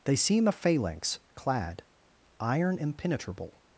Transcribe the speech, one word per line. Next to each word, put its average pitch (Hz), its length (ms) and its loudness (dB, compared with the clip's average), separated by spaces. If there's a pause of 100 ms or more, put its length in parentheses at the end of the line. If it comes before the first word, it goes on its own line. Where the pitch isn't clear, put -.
They 139 100 4
seem 220 320 4
a 202 40 4
phalanx 117 680 0 (160)
clad 95 480 -4 (560)
iron 160 400 0
impenetrable. 147 840 -6 (160)